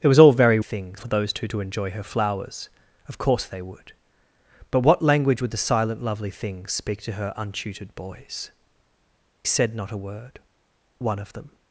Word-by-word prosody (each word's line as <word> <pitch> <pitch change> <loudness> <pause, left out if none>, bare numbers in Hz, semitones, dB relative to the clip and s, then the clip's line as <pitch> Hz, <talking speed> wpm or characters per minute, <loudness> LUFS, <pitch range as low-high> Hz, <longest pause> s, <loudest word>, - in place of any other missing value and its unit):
It 155 - +4
was 135 - +6
all 155 -1 +13
very 120 -3 +6
things 100 -2 -7
for 110 +4 -13
those 105 -2 0
two 110 - -5
to 105 -1 -4
enjoy 100 0 -5
her 105 +1 -8
flowers; 105 -2 -4 0.4
of - - -12
course - - +1
they 95 -1 -10
would. 95 +1 -16 0.8
But 130 - +3
what 160 +7 +5
language 145 -4 +3
would 125 -2 -2
the 110 - -7
silent, 110 +2 0
lovely 105 -3 -4
things 95 -2 -8
speak 105 -1 -4
to 115 - -7
her 100 0 -6
untutored 100 -1 -8
boys? 95 0 -10 0.9
Said 115 -2 +2
not 110 -1 -8
a 105 - -6
word; 105 +6 -12 0.6
one 110 -4 -2
of 100 - -12
them. - - -16
105 Hz, 185 wpm, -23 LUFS, 100-120 Hz, 0.9 s, all